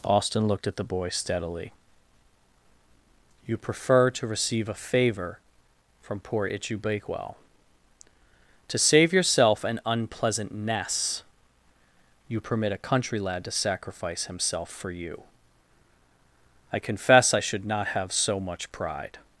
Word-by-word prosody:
Austin 105 +2 +2
looked 100 -2 -2
at - - -5
the - - -4
boy 90 -1 -5
steadily. 85 -2 -4 1.7
"You 115 - -3
prefer 130 +2 +3
to 125 -1 -6
receive 110 0 -1
a 105 - -5
favor 100 -4 -1 0.6
from 105 - -9
poor 100 0 -3
Ichu 105 +1 -6
Bakewell? 105 -1 -6 1.3
To - - -3
save 160 +3 +7
yourself 175 - +5
an 115 -1 -3
unpleasant 115 -2 -2
ness 105 +2 -2 1.0
you 115 - -4
permit 110 -2 -2
a 100 - -4
country 125 -3 -1
lad 90 -2 -5
to - - -10
sacrifice - - -3
himself 90 - -3
for 95 - -10
you. 85 -1 -11 1.5
I - - -2
confess 125 +4 +6
I - - +3
should 105 -2 -3
not 105 -1 -2
have 95 -1 -3
so 100 - +2
much 90 -3 -8
pride." - - -8
105 Hz, 125 wpm, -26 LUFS, 95-115 Hz, 1.7 s, save